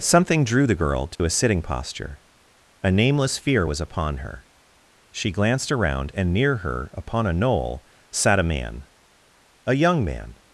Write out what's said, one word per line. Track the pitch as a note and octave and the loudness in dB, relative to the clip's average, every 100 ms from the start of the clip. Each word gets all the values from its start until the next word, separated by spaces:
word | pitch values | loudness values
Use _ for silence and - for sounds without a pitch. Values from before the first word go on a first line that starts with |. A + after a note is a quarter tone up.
Something | - E3+ F3+ E3 | 4 4 4 2
drew | B2+ A#2+ | 4 2
the | C#3 | 2
girl | F2 D#2 C2+ D2 | 2 2 0 -4
to | - | -2
a | E2 | -2
sitting | - A#2+ F#2+ | 2 2 0
posture; | - B1+ - - - C#2+ _ _ _ _ _ _ | -2 -6 -6 -10 -12 -14 _ _ _ _ _ _
a | F#2+ | 2
nameless | F#2+ B2 C#3+ C3+ - | 4 4 2 0 -2
fear | - B2+ D#2+ | 0 2 2
was | D2+ | -2
upon | D#2+ - D2+ C#2 | -4 -4 -4 -4
her. | B1 A#1+ _ _ _ _ _ _ _ | -8 -12 _ _ _ _ _ _ _
She | - A2 | -6 -4
glanced | F2+ G#2 C3 - | 0 2 0 0
around, | C3+ F2 C2+ C#2 - | 0 0 0 -4 -2
and | F2+ | 0
near | F2+ C#3 B2 | 2 2 0
her, | F2 B1 C2+ | -4 -6 -8
upon | - - A#2 | -12 -6 -2
a | G#2+ | 0
knoll, | E2+ B2+ G2+ A#1+ B1+ _ _ _ | 0 0 0 -2 -8 _ _ _
sat | - A2+ G2 | -2 2 4
a | |
man, | E2 C#2+ A#1 A#1 C2+ _ _ _ _ _ _ _ - | 2 -2 -6 -10 -18 _ _ _ _ _ _ _ -2
a | |
young | C3+ E3+ F3 | 2 2 2
man! | F2+ A#1+ G#1+ A1 _ | 0 -4 -10 -18 _